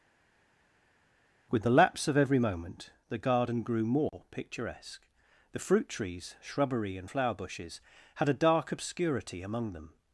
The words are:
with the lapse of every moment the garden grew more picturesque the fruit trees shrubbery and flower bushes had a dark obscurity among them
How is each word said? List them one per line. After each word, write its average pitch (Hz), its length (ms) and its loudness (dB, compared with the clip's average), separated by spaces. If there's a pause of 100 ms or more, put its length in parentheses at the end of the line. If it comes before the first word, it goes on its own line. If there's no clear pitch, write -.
(1500)
with 104 120 2
the 120 80 2
lapse - 360 6
of 135 80 0
every 139 220 6
moment 92 540 -2 (160)
the 120 100 -6
garden 120 460 0
grew 113 200 0
more 120 460 0
picturesque - 720 -10 (500)
the - 60 -10
fruit - 300 2
trees 90 540 -8
shrubbery 117 560 -2
and 92 120 -12
flower 123 280 -2
bushes - 460 -12 (340)
had 143 140 2
a 135 100 2
dark 160 320 4
obscurity 143 720 -4
among 110 300 -4
them 80 200 -14 (200)